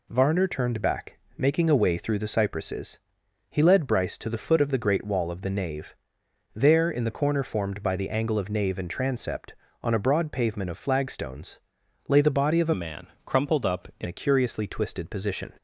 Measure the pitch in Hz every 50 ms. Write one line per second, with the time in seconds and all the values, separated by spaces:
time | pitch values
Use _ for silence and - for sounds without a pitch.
0 | _ _ 110 120 131 147 160 175 190 185 - - 123 123 117 107 101 87 73 65
1 | - - - _ _ _ - - 120 139 147 - 165 165 151 120 104 92 85 85
2 | - - 110 101 107 107 - 117 107 101 - 80 - - - 58 - - - _
3 | _ _ _ _ _ _ _ _ _ _ - 151 151 170 190 190 147 123 110 95
4 | 92 90 - - - 113 110 107 - - 160 160 147 143 139 120 - 107 98 -
5 | - 101 101 92 85 82 87 90 95 98 98 101 92 82 76 76 76 - - _
6 | _ _ _ _ _ _ _ _ _ _ _ 107 123 151 160 165 165 170 - 127
7 | 117 113 - - 143 143 143 143 131 - - 107 101 98 98 95 95 98 92 90
8 | 98 - - 110 113 110 110 107 92 98 104 107 101 95 90 95 92 85 - -
9 | 131 135 131 117 - - 71 69 - - - _ _ _ _ _ - 117 117 107
10 | 101 127 143 165 170 147 - 131 120 113 104 104 98 90 85 - - 139 131 135
11 | 135 131 - - 78 65 65 71 - - - _ _ _ _ _ _ _ _ _
12 | _ - 139 147 143 147 131 139 139 151 165 170 165 156 156 92 85 80 76 -
13 | - - _ _ _ - - 131 143 - 160 139 113 95 90 90 _ - - _
14 | - 87 87 - - 143 139 131 127 120 - - 107 101 - - 107 - - -
15 | 82 - - 98 98 104 92 - - - - -